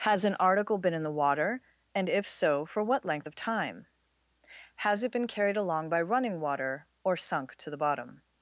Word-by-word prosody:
Has 210 Hz, -2 st, +4 dB
an 200 Hz, -2 st, +2 dB
article 205 Hz, +3 st, +4 dB
been 180 Hz, -3 st, +1 dB
in 160 Hz, -, -3 dB
the 155 Hz, -, -3 dB
water 150 Hz, -, +1 dB, 0.3 s
and 195 Hz, -3 st, 0 dB
if 200 Hz, 0 st, +1 dB
so 145 Hz, 0 st, +3 dB
for 210 Hz, +6 st, -3 dB
what 255 Hz, +6 st, +1 dB
length 155 Hz, 0 st, -3 dB
of 155 Hz, -, -11 dB
time? 225 Hz, +3 st, -3 dB, 0.9 s
has 210 Hz, 0 st, +2 dB
it 255 Hz, -, 0 dB
been 240 Hz, -1 st, -1 dB
carried 205 Hz, -3 st, 0 dB
along 160 Hz, -6 st, -1 dB
by 170 Hz, 0 st, +3 dB
running 220 Hz, 0 st, 0 dB
water 140 Hz, 0 st, -3 dB, 0.2 s
or 185 Hz, -1 st, +1 dB
sunk 140 Hz, -4 st, 0 dB
to -, -, -9 dB
the 150 Hz, -, -7 dB
bottom? 145 Hz, -4 st, -2 dB
180 Hz, 200 wpm, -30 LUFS, 150-210 Hz, 0.9 s, Has